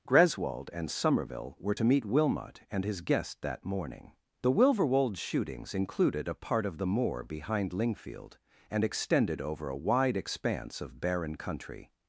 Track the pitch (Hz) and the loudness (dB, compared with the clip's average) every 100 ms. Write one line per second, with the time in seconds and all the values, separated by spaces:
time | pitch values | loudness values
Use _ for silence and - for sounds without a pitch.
0 | - 135 175 - 76 62 69 85 82 - | 6 8 8 4 -2 -2 -6 -4 -4 0
1 | 156 123 62 58 62 - 98 104 117 135 | 2 2 0 -6 -8 -6 -4 2 4 4
2 | 110 131 151 80 50 - - 98 98 92 | 4 2 4 0 -6 -16 -6 -2 -2 -4
3 | 85 131 - - 71 65 95 98 76 52 | 0 -2 -2 -6 -6 -6 -4 -4 -4 -8
4 | - _ _ _ 127 139 262 226 147 135 | -16 _ _ _ 2 4 4 4 2 2
5 | 131 95 - 143 78 62 - 95 95 - | 2 -2 -2 -2 -2 -6 -4 -2 -2 2
6 | 170 76 85 82 - 117 101 80 92 107 | 2 2 -4 -6 -2 0 0 -2 0 0
7 | 117 62 60 78 85 107 95 90 120 104 | 0 -2 -6 -8 -2 -2 0 0 -2 -2
8 | - 52 52 - _ _ _ 107 107 - | -8 -12 -14 -18 _ _ _ 0 0 -2
9 | - 156 101 73 71 76 73 69 82 123 | 2 2 4 0 -2 -4 -4 -2 2 2
10 | 135 95 - - 120 80 57 - 67 60 | 2 0 -4 -4 -2 -2 -6 -8 -10 -4
11 | 87 90 80 78 - 76 - 55 50 _ | -2 0 -2 -4 -6 -6 -8 -12 -14 _